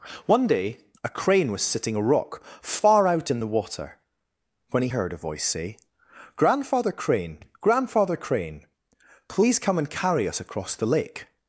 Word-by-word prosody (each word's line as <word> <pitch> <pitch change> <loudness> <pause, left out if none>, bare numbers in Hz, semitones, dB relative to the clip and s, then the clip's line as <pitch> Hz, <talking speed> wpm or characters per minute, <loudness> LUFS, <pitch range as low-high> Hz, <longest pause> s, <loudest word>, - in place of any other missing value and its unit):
One 240 +5 +4
day - - -1 0.2
a - - -3
crane 190 - +2
was 100 -1 -5
sitting 115 - -1
a 105 - -1
rock 105 - 0 0.2
far 210 -2 +5
out 165 -5 0
in 125 -4 -1
the 110 - -4
water, 110 -2 -5 0.7
when 125 0 +1
he 125 - -1
heard 120 -9 -3
a - - -7
voice 75 -2 -6
say, 90 +7 -2 0.6
"Grandfather 260 -7 +2
Crane, 80 - -2 0.2
Grandfather 220 -6 +2
Crane, 75 - -5 0.6
please 235 +5 +3
come 195 -7 0
and 150 -1 -3
carry 185 +3 0
us - - -4
across - - -6
the - - -3
lake." 475 0 -2
165 Hz, 160 wpm, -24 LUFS, -, 0.7 s, far